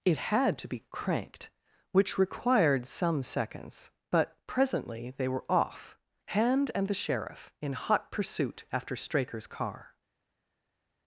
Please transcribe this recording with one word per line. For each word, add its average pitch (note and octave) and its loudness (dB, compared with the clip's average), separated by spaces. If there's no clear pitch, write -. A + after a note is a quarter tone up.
It D#3+ 4
had G#3+ 0
to - -10
be A#2 -6
cranked, - -4
which - 4
required F#3 4
some E3 0
seconds, - -6
but - 2
presently C3 -2
they C3 0
were C3 -2
off - 0
Hand B3+ 2
and G3 0
the G3+ 0
sheriff, - -4
in C#3 -2
hot - 0
pursuit - -4
after B2+ -4
Straker's B2 -4
car. - -8